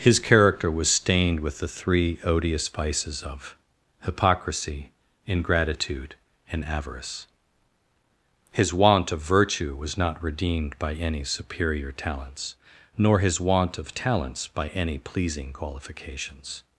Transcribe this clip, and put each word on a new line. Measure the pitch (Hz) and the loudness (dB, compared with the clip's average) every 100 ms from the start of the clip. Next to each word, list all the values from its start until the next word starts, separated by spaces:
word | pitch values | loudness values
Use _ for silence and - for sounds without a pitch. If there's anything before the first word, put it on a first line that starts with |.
His | 123 113 | 6 4
character | - 113 101 - 87 | 6 8 8 6 -2
was | 80 80 | 0 0
stained | - - 92 90 80 | 0 2 2 2 0
with | 76 - | -4 -6
the | 85 | -10
three | - - 87 85 80 | -6 0 2 2 -2
odious | 87 82 85 78 - | 0 0 0 -2 -4
vices | - 76 71 78 73 | -4 -4 -4 -6 -10
of | 71 71 - - _ _ _ _ | -10 -12 -14 -20 _ _ _ _
hypocrisy, | - - 95 87 - - - 71 69 _ _ _ - | -8 2 2 2 -2 -6 -6 -8 -12 _ _ _ -4
ingratitude, | 92 85 85 80 78 - 69 69 - _ _ _ | -2 2 2 2 -4 -6 -8 -10 -18 _ _ _
and | 82 | -6
avarice: | 73 76 73 65 - - - _ _ _ _ _ _ _ _ _ _ _ _ | -4 -6 -6 -12 -12 -14 -16 _ _ _ _ _ _ _ _ _ _ _ _
his | - 90 | 0 0
want | 90 101 98 85 | 6 6 6 2
of | 82 | -4
virtue | 76 95 101 - 73 69 | 4 4 4 0 -4 -6
was | 76 - | -6 -2
not | 87 80 | -2 -2
redeemed | 82 76 90 82 76 - | -6 -2 -2 0 -4 -6
by | 78 | -6
any | 78 82 78 67 | -4 -4 -4 -6
superior | - - - 82 76 67 | -10 -10 -4 -2 -2 -6
talents, | - 85 69 67 67 - - - - _ - | -8 -6 -6 -10 -12 -14 -14 -20 -20 _ 2
nor | 107 101 | 6 6
his | 95 82 | 4 2
want | 90 95 90 - | 2 2 2 -4
of | 78 | -10
talents | - 127 110 65 67 - | -6 -2 -2 -2 -8 -10
by | - 76 | -8 -6
any | 95 85 69 | -4 -4 -4
pleasing | - 98 85 76 67 | -6 -4 -4 -4 -10
qualifications. | 65 76 69 - 78 - 69 - 69 - - _ | -10 -10 -10 -14 -16 -14 -12 -12 -14 -16 -16 _